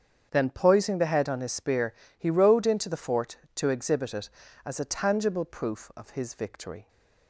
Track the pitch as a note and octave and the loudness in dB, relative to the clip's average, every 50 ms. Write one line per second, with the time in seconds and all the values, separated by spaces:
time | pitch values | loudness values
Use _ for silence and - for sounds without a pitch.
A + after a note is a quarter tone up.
0 | _ _ _ _ _ _ - C#3+ C3+ B2+ _ - - F3+ F#3+ G#3 G3+ - G3 F3 | _ _ _ _ _ _ 0 0 0 0 _ 4 6 6 6 6 4 0 0 0
1 | E3+ D#3 D#3+ D3 C#3+ C#3+ C3+ B2+ B2+ B2 - - _ C#3 C3+ B2 A#2+ A2+ _ _ | 0 2 2 0 0 0 -4 -6 -6 -8 -8 -6 _ -2 0 0 0 -2 _ _
2 | - - _ _ - E3+ D#3+ F3+ F#3+ G#3 A3+ A#3 G#3+ A3+ G#3+ G#3 - F#3 E3 - | -20 -20 _ _ -4 0 4 6 6 6 6 6 4 0 0 0 -4 -6 -8 -8
3 | - - B2 A#2 A#2 - - _ _ _ _ - - C#3 C3 B2+ - - D#3 C3+ | -4 -2 -2 -2 -2 -4 -12 _ _ _ _ -4 -2 -2 -2 -2 0 -2 -2 -2
4 | C3 A#2 - G#2 G#2 - _ - - - - - _ C#3+ C3+ - C#3+ _ - - | -2 -6 -6 -8 -10 -10 _ -20 -20 -20 -20 -16 _ -10 -8 -8 -6 _ -6 -2
5 | - G3 G3+ G#3+ G#3+ G#3+ F3+ F3+ E3 _ - - - A2+ G#2+ - - - - - | 0 0 0 0 0 -2 -2 -2 -6 _ -6 -6 -4 -4 -4 -6 -12 -20 -18 -18
6 | G#2+ - - C#3 B2+ A#2 - - A2+ G2+ - - - F#2+ E2 F#2 G#2 _ _ _ | -18 -12 -8 -8 -8 -8 -6 -8 -10 -10 -8 -14 -14 -14 -14 -14 -16 _ _ _
7 | _ _ _ _ _ | _ _ _ _ _